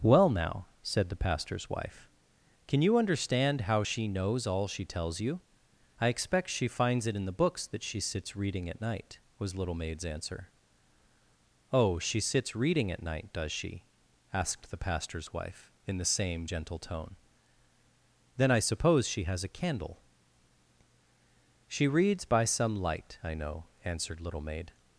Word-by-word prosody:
Well - - +10
now," - - -1 0.2
said - - +1
the - - -8
Pastor's - - -2
wife." - - -7 0.6
Can 140 - +3
you 210 +8 +7
understand 140 - +3
how 105 +1 +3
she 110 +2 -1
knows 100 +5 0
all 95 +2 +1
she 100 0 -5
tells 85 0 -4
you?"" 140 +12 -2 0.6
I 115 - +5
expect 185 +10 +1
she 125 - +1
finds 125 -1 +2
it 115 - 0
in 100 -1 -3
the 95 - -4
books 90 - +2
that - - -8
she - - -4
sits - - -3
reading 100 -3 -3
at - - -9
night," 115 +1 -5 0.2
was 100 -2 -4
Little 95 -2 -3
Maid's 80 0 -5
answer." 75 -2 -7 1.2
Oh, 110 -9 +6
she 90 +6 0
sits 130 +4 +1
reading 130 - +2
at 85 - -6
night, 80 -2 -7
does - - -4
she?' - - -5 0.5
asked - - -1
the - - -9
Pastor's - - -4
wife - - -9 0.2
in 95 - -2
the 90 - -4
same 90 -3 +2
gentle 85 0 -6
tone." 80 +2 -9 1.2
Then 130 0 +6
I 120 - +7
suppose 145 - +5
she 100 - -1
has 95 +1 -2
a - - -6
candle."" 170 -9 -4 1.7
She 145 - +3
reads 180 +6 +4
by 115 -1 +5
some 110 -2 +2
light, 80 -3 -3
I 80 - -4
know," 80 +1 -7 0.2
answered 80 -1 -3
Little 85 -2 -7
Maid. 80 +3 -8
100 Hz, 165 wpm, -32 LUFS, 85-125 Hz, 1.7 s, Well